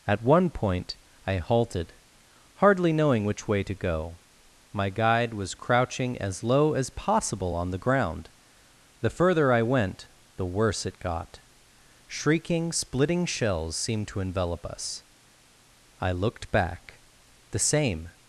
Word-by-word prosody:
At 105 +2 +1
one 165 +8 +6
point 95 - -3 0.3
I 95 0 0
halted, 105 -1 -1 0.6
hardly 185 -4 +6
knowing 145 -9 +3
which 105 0 -4
way 105 -3 +2
to 100 +1 -6
go; 85 -2 -4 0.6
my 100 -1 -1
guide 115 +3 +2
was 100 -5 -6
crouching 125 0 0
as 95 -1 -6
low 140 +6 +4
as 130 -1 -1
possible 165 - -1
on 85 +1 -3
the 95 -1 -7
ground. 130 -10 0 0.7
The 115 - +1
further 165 -2 +4
I 120 -1 +5
went, 115 -5 0 0.3
the 95 - -3
worse 105 +4 0
it - - -8
got; - - -7 0.7
shrieking, 165 +2 0
splitting 160 +4 +1
shells 80 - -2
seemed 105 0 -2
to 95 - -6
envelop 90 -2 -4
us. - - -7 1.0
I 90 0 -1
looked 100 +7 -4
back. 90 -6 -2 0.5
The - - -3
same. 120 - +2
110 Hz, 140 wpm, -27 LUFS, 95-135 Hz, 1.0 s, one